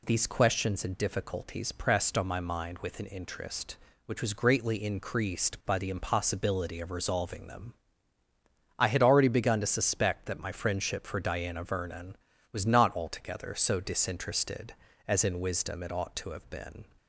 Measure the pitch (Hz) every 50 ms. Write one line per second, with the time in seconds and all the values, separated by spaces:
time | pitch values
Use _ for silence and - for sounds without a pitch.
0 | - - 117 113 - - - - 123 113 - - - 113 98 - - 95 95 -
1 | 107 101 - - - - - 90 - - - 101 98 - - - - - 110 101
2 | - - - 110 92 92 90 90 90 87 87 85 82 85 87 - - 90 - -
3 | 104 - 98 92 87 - - - - - - - - - - - - - _ _
4 | _ - 110 - - 107 104 - - 120 135 123 110 113 113 98 104 104 101 92
5 | - - - 120 107 98 87 - - - - - _ - 98 95 95 95 92 90
6 | - - 120 107 - - 107 95 - 104 98 95 87 80 82 85 85 87 92 87
7 | - - 92 90 87 - - - - 90 87 - 101 120 - _ _ _ _ _
8 | _ _ _ _ _ _ _ _ _ _ _ _ _ _ _ - 123 110 113 135
9 | 127 123 139 143 135 127 117 127 113 123 113 110 104 - - 110 - - - -
10 | 110 95 85 - - - 98 98 95 95 92 - - 113 98 98 - - - 98
11 | - - - 101 92 92 85 87 87 87 85 85 85 - 98 90 87 87 85 87
12 | 90 95 98 _ _ _ _ _ _ _ - 110 95 113 117 120 117 95 - 85
13 | 85 80 - - - - 90 - - 95 - - - - 101 90 92 - 90 -
14 | - - 92 90 - - 87 - - - - - - 113 - _ - _ _ _
15 | _ - 104 95 - 101 90 90 90 92 87 - - - 82 85 87 85 87 87
16 | 87 - - - - - 78 - - - - 73 - - - - - _ _ _
17 | _